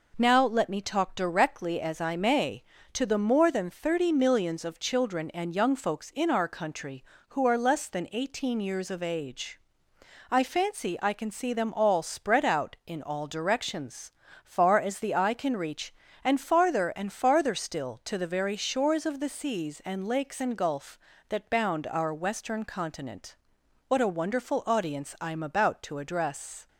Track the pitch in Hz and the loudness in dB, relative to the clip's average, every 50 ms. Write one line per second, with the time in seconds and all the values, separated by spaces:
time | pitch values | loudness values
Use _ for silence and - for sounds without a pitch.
0 | _ _ - - 233 240 247 262 262 226 220 226 214 - 196 202 - - - 202 | _ _ -2 2 4 6 6 6 6 6 4 2 2 2 -2 -6 -6 -2 0 0
1 | 185 - - - 185 175 165 190 240 285 - - 180 170 170 - - 160 160 - | 0 0 -2 -2 -2 2 6 4 4 4 4 -6 -4 -2 -2 -2 -2 -4 -4 -2
2 | 170 165 170 170 190 226 285 277 180 135 101 117 _ _ - - - - _ - | -4 -4 -2 0 2 2 2 2 2 -2 -4 -10 _ _ -20 -20 -20 -12 _ -4
3 | 262 196 214 208 208 214 254 294 330 339 - 220 180 180 - - - 302 330 349 | 0 2 2 2 4 4 6 6 6 4 4 0 -2 -4 -8 -4 0 0 2 2
4 | 359 349 320 277 254 254 262 226 180 170 165 160 - 170 160 _ - - 262 247 | 2 2 4 4 4 6 4 4 2 0 -4 -4 -6 -8 -8 _ -4 0 2 2
5 | 254 220 185 165 156 160 - 175 170 170 165 190 214 262 277 - - 175 156 151 | 0 0 -2 -4 -4 -4 -6 -6 -6 -2 0 2 2 2 2 0 0 -2 -2 -2
6 | - - _ 254 330 339 269 196 175 165 - - 175 151 147 - - 139 135 131 | -6 -10 _ 0 0 2 2 2 0 -2 -4 -8 -8 -8 -8 -8 -10 -10 -12 -12
7 | - - - - _ _ - 277 262 247 240 240 240 247 294 294 - - - 180 | -16 -20 -20 -20 _ _ -2 2 2 4 4 4 4 2 2 2 0 -6 -6 -6
8 | 170 - - 226 269 269 - - 277 254 240 226 202 190 190 190 185 - 196 175 | -6 -4 -4 -6 -6 -6 -6 -4 -2 -2 0 0 -2 -2 -2 -4 -4 -4 -6 -4
9 | 175 170 170 160 147 131 123 - - - - _ _ _ _ _ _ _ _ _ | -4 -2 -2 -4 -4 -6 -8 -10 -10 -10 -12 _ _ _ _ _ _ _ _ _
10 | - - - - - - 240 254 262 - - 359 - 208 - - - 190 175 - | -20 -20 -20 -20 -6 2 2 2 2 2 0 0 0 0 -2 -4 -4 -4 -4 -2
11 | - 202 208 - 220 214 - - - 247 240 226 226 220 - - 220 214 190 165 | -2 -2 -2 -2 -6 -8 -6 -6 -4 -2 -2 0 -2 -2 0 2 4 4 4 4
12 | 156 - - - _ 202 220 285 294 254 170 151 127 - - _ _ - 170 156 | 0 -4 -12 -8 _ 2 4 4 4 4 2 2 0 -4 -8 _ _ -10 -10 -8
13 | - - 151 147 151 143 156 160 160 185 220 240 - - - 175 139 117 - - | -6 -6 -6 -6 -6 -6 -6 -4 0 0 0 0 -2 -6 -6 -6 -8 -8 -12 -16
14 | - - _ _ _ - - - _ _ - - - 180 202 214 143 196 196 - | -18 -20 _ _ _ -20 -20 -20 _ _ 2 4 6 6 6 6 4 0 -6 -4
15 | - 208 143 170 185 208 240 - - 277 247 196 170 156 147 - - - _ _ | -4 0 0 2 2 0 -2 -2 -2 -4 -2 -2 -4 -6 -6 -8 -12 -14 _ _
16 | _ - - - - 254 277 262 - - 330 339 359 370 302 214 180 170 - 190 | _ -20 -20 -4 0 0 0 0 2 4 4 4 4 4 4 2 0 0 -2 -4
17 | 196 202 - - - 254 277 330 302 262 190 - - - - 160 135 127 110 - | -8 -8 -6 2 4 6 6 6 4 2 -2 -2 -6 -6 -6 -6 -4 -6 -8 -10
18 | _ - 214 185 180 165 180 185 190 196 208 196 - - - 262 277 302 320 320 | _ -6 -4 -4 -2 -2 0 -2 0 -2 -2 -4 -6 -4 0 2 2 2 2 2
19 | - 320 285 269 285 277 - - - 294 240 180 160 151 147 - - 185 190 190 | 0 -4 -4 -4 -6 -6 -6 -6 -4 -4 -2 -2 -4 -4 -8 -8 -8 -6 -6 -4
20 | 190 208 240 269 277 277 - - 262 254 233 190 190 165 147 143 - - - _ | -2 -2 -2 -2 -2 -4 -6 -4 -4 -4 -2 0 0 0 0 -2 -8 -14 -20 _
21 | _ - - - _ _ 214 208 _ _ 233 226 226 196 165 156 147 - - 160 | _ -20 -20 -20 _ _ -6 -6 _ _ 0 0 2 0 0 -2 -4 -4 -2 -2
22 | 160 156 156 156 175 196 220 - - - 220 220 214 - - 196 170 160 - - | -2 -2 -4 -2 -4 -4 -4 -4 -6 -6 -6 -6 -6 -6 -6 -6 -6 -6 -6 -10
23 | 139 123 101 95 - - - _ _ _ _ _ _ _ _ _ _ _ 262 269 | -10 -10 -10 -12 -16 -20 -20 _ _ _ _ _ _ _ _ _ _ _ 2 2
24 | 247 202 175 165 165 190 233 254 240 - 294 247 - - 226 220 185 160 143 143 | 2 2 2 0 -2 0 -2 -4 -2 -2 -2 -2 0 2 0 0 0 -2 -6 -6
25 | 143 - - - 170 165 160 160 160 147 - 196 214 180 - _ - - 151 143 | -8 -10 -12 -8 -8 -6 -4 -6 -6 -2 2 2 2 2 0 _ -10 -10 -8 -8
26 | 143 143 175 175 165 147 131 - - - - - - _ _ | -8 -4 -2 -2 -2 -2 -4 -8 -14 -14 -16 -18 -20 _ _